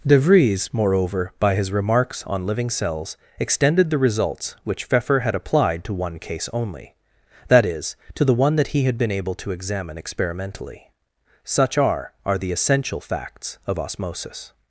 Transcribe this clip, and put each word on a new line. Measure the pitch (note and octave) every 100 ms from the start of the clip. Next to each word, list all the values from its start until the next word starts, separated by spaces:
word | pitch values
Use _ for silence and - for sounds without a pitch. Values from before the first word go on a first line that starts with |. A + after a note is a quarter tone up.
De | C#3+ C#3+
Vries, | D3 G3 B2 G2 -
moreover, | A#2 G#2 F#2+ F2+ F#2+ F2+ _
by | G#2
his | F#2+ F#2+
remarks | G2+ G2+ A#2 B2+ -
on | - F#2+ F#2
living | A2 A#2+
cells, | - F#2+ D#2+ D#2+ - _ -
extended | - - C#3+ E3+ E3
the | D3+
results | C3 G#2+ F2+ - - -
which | - G2 -
Pfeffer | B2+ - C3+
had | A#2
applied | F#2+ - D#3 G2+ E2
to | -
one | F#2+ F2 E2
case | - E2 -
only | A#2+ A2+ D2+ - _ _ _ _ - -
that | B2
is, | G2+ D#2+ - - -
to | -
the | C3
one | A#2+ C#3
that | D#3 C#3+
he | D3
had | C3 A#2+
been | A2+
able | G2 F#2
to | F2+ G2+
examine | F2+ F#2 G2+ E2+ D#2+
experimentally. | - - F2+ F2 G2 - C#2+ A#1 _ _ _ _ _ _
Such | - - C3 -
are | B2+ D#2 B1 _
are | - F#2+
the | F#2
essential | F2 - C#3 - D2+
facts | - E2 C2 - - - -
of | F2+
osmosis. | D2+ - F#2 E2+ - - - _ _